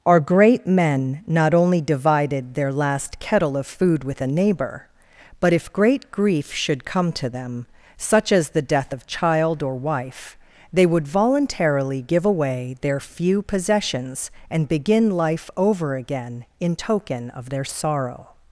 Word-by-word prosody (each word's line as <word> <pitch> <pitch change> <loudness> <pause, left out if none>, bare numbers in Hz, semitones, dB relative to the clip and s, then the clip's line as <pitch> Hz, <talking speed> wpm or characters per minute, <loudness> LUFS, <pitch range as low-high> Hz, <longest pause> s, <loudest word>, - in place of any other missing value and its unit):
Our 175 0 +7
great 205 - +5
men 150 -6 +1
not 160 -1 +3
only 175 +1 +5
divided 145 -3 0
their 140 -2 -1
last 140 -1 -2
kettle 170 -10 +1
of 135 -1 -4
food 165 -6 +1
with 140 +1 -7
a 135 - -3
neighbor, 180 +8 -1 0.5
but 175 -1 +4
if 170 - 0
great 250 +6 +2
grief 200 - 0
should 140 -6 -2
come 180 -3 0
to 130 -5 -4
them, 125 -1 -9 0.3
such 215 0 +2
as 175 -8 +4
the 160 0 -1
death 135 0 -1
of 130 -4 -12
child 160 -1 0
or 135 -2 -3
wife, 130 -2 -6 0.3
they 185 +2 +6
would 170 -3 +1
voluntarily 165 - +1
give 170 +9 0
away 130 -10 -1
their 140 0 -2
few 185 +8 -1
possessions 185 -10 -2 0.2
and 160 -4 -2
begin 210 +6 +2
life 160 -1 -2
over 185 -8 +1
again 120 -2 -8 0.2
in 170 -1 -1
token 135 - -4
of 130 -1 -14
their 135 0 -5
sorrow. 140 -4 -4
155 Hz, 155 wpm, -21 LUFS, 135-180 Hz, 0.5 s, Our